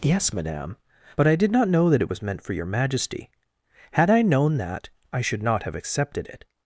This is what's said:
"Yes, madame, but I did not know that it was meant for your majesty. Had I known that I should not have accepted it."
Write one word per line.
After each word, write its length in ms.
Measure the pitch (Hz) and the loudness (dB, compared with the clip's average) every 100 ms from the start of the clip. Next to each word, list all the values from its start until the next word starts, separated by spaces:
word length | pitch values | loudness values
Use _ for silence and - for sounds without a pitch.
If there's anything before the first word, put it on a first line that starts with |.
"Yes, 300 | 143 190 - | 0 0 0
madame, 440 | 98 80 - 143 131 _ _ - | -4 -6 -6 -10 -12 _ _ -10
but 120 | - 147 | 0 2
I 80 | |
did 160 | 160 208 | 4 2
not 180 | 240 214 | 2 2
know 200 | 170 175 | 2 4
that 120 | 139 | 2
it 80 | - | 0
was 120 | 90 | -4
meant 200 | 104 98 | -6 -8
for 120 | - | -6
your 120 | 87 | -6
majesty. 640 | 85 107 135 131 - - - _ _ _ _ _ - | -4 -2 -2 -2 -4 -8 -12 _ _ _ _ _ -4
Had 180 | - 175 | 2 4
I 120 | 226 | 4
known 360 | 220 135 151 151 | 4 4 2 0
that 320 | 87 90 - _ _ | -2 -8 -10 _ _
I 80 | 127 | -6
should 220 | 120 107 | -4 -2
not 200 | 113 110 | -2 -2
have 120 | - | -4
accepted 520 | 80 - - 139 95 - | -8 -6 -4 -4 -6 -8
it." 180 | - - _ | -16 -20 _